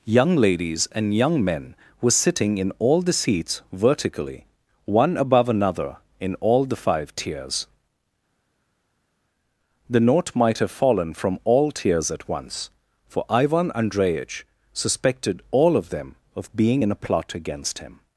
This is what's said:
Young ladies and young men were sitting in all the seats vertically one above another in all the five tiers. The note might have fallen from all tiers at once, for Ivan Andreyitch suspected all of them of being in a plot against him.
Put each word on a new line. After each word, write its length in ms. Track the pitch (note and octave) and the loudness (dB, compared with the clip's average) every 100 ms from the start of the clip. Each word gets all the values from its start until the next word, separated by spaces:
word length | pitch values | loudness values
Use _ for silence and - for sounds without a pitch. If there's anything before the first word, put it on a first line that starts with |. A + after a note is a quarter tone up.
Young 300 | - A#2 D3 | 4 2 4
ladies 520 | E3+ G#2 E2+ F2 D#2+ - | 4 4 2 -4 -4 -6
and 220 | G#2+ G#2 | -2 -2
young 320 | G#2+ C3+ E3 | 0 2 0
men 300 | F#2 D#2 B1+ - _ _ | 0 -2 -8 -20 _ _
were 160 | A#2+ - | 0 2
sitting 400 | F3+ E3+ G#2 G2+ | 0 0 -2 -2
in 140 | F#2+ - | -4 -2
all 240 | A2+ E3 | 2 2
the 100 | F3+ | 0
seats 480 | E3 - F2+ - - _ | -2 0 -2 -2 -10 _
vertically 760 | F#2 A#2 C#3+ F2 - C#2 C2 _ _ _ _ | 0 2 2 -4 -6 -10 -10 _ _ _ _
one 300 | - G#2 D3+ | 0 2 2
above 320 | F3+ C3+ B2+ B2 | 0 4 4 4
another 500 | G#2+ G2 E2+ C#2 - _ _ | 2 2 0 -8 -10 _ _
in 140 | F#2+ F#2 | -6 -2
all 240 | G#2+ B2 | 2 2
the 100 | C3+ | 0
five 380 | A#2 - D#2+ D2+ | -2 -2 -2 -4
tiers. 540 | - - C#2+ C2+ - - _ _ _ _ _ _ _ _ _ _ _ _ _ _ _ _ _ _ _ _ _ - | -10 -8 -8 -8 -8 -10 _ _ _ _ _ _ _ _ _ _ _ _ _ _ _ _ _ _ _ _ _ 0
The 100 | A#2+ | 4
note 360 | A#2 D#3 - B2 | 4 4 0 2
might 240 | A#2 A2 | 2 2
have 100 | G2+ | -4
fallen 440 | - C3 G#2 E2 | 0 2 2 -2
from 260 | D2+ G2+ F#2 | -4 -4 -2
all 280 | - B2 D3+ | 2 2 2
tiers 400 | - G#2 E2+ D#2+ | 0 0 0 -2
at 160 | D#2+ - | -6 -8
once, 420 | D2+ B1+ - - _ _ _ _ | -8 -8 -14 -14 _ _ _ _
for 180 | - - | -8 0
Ivan 440 | A#2 C#3+ E3 F3 | 2 2 0 -2
Andreyitch 720 | A#2 A2 G2 F#2 D#2 C2 - - _ _ | -2 -2 2 0 0 -6 -14 -16 _ _
suspected 680 | - - - C3+ B2+ - F2+ - | -6 -4 -2 -2 -2 -6 -6 -2
all 260 | B2 E3 C#3 | 2 4 2
of 140 | F2 | -2
them 240 | D3+ C2+ - _ - | -10 -10 -18 _ -14
of 200 | - G#2 | -10 0
being 280 | A2 C3+ | 0 2
in 100 | G#2+ | 0
a 40 | G2+ | -4
plot 380 | - E2+ - | -2 -4 -4
against 440 | F2 D#2+ C#2+ C#2 - | -10 -8 -8 -8 -10
him. 240 | C#2 A#1+ _ | -14 -20 _